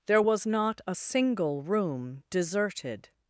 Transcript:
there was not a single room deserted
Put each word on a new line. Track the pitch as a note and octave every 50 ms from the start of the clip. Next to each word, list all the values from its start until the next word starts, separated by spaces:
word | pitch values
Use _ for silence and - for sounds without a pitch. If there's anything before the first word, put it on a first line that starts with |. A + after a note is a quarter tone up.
| _
there | - G#3 G#3+
was | G#3 A3 A3 G3+ -
not | A3 A3 A3 G#3+ A3 G#3+ - -
a | - F#3
single | - - - - C4 C4 C4 A#3+ F#3+ F3 D3 C#3+ C#3+
room | C#3 E3 G#3 G#3+ G3 E3 C#3 B2+ B2 B2+ C3 C3+ _ _
deserted | - F#3 F3 D#3+ F3+ G3+ G#3 G3+ - - - B2+ A2 G2 - _ _ _ _